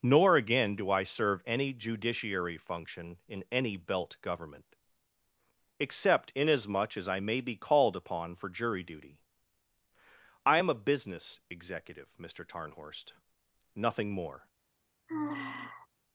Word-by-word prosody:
Nor, 155 +9 +8
again, 115 -4 +4
do 100 -1 -5
I 95 -1 +4
serve 100 -1 -1
any 135 +3 0
judiciary 110 -6 -3
function 85 +2 -10
in 95 -2 -10
any 125 -5 +1
Belt 85 -2 -4
government, 85 -4 -9 1.0
except - - +4
inasmuch 110 -9 +2
as 100 -2 -5
I 95 +1 0
may 110 +6 -1
be 120 -4 -6
called - - +4
upon 85 +1 -7
for 100 +3 -9
jury 95 +1 -3
duty. 75 -3 -17 1.2
"I - - +8
am - - +3
a - - +3
business 110 - -3
executive, 90 +2 -12
Mister - - -13
Tarnhorst. - - -12 0.6
Nothing 105 - -1
more. 90 -4 -8
100 Hz, 120 wpm, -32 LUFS, 90-120 Hz, 1.2 s, Nor